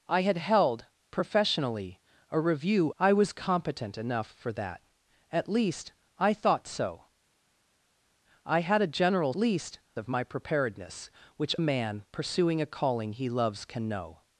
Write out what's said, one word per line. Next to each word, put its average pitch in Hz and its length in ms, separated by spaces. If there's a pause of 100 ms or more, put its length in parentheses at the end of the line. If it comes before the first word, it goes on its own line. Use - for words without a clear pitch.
I 180 160
had 190 140
held, 165 480 (260)
professionally, 123 880 (320)
a 156 80
review. 165 580
I 190 140
was 202 200
competent 156 640
enough 113 340
for - 220
that. 98 280 (500)
At 165 180
least, 202 440 (260)
I 202 140
thought 185 340
so. 90 380 (1400)
I 160 160
had 202 200
a 202 60
general 175 480
least 202 440 (180)
of 113 120
my 127 140
preparedness 120 840 (280)
which 151 180
a - 40
man 120 520
pursuing 165 500
a 151 60
calling 117 460
he 127 160
loves 117 360
can 113 240
know. 87 320 (180)